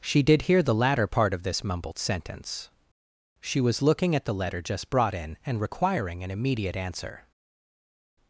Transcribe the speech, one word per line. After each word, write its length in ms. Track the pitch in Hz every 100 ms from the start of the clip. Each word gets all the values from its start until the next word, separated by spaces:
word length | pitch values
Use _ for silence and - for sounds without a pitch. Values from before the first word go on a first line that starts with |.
She 220 | - 151
did 200 | 135 156
hear 180 | - 185
the 140 | 135
latter 320 | 110 127 139 101
part 260 | - 104
of 100 | 90
this 200 | 92 -
mumbled 340 | 107 90 90 -
sentence. 720 | - 90 - - - - - _ _ _ _ _ _ _
She 220 | - 143
was 200 | 123 117
looking 340 | 139 151 180
at 100 | 147
the 80 | -
letter 280 | 98 90 87
just 280 | 82 98 -
brought 240 | 131 110
in 240 | 95 78 82
and 160 | - 113
requiring 640 | 104 - 185 180 92 87
an 80 | 92
immediate 440 | 95 131 120 95
answer. 500 | 92 92 85 - - _ _ _ _ _ _ _ _ _ _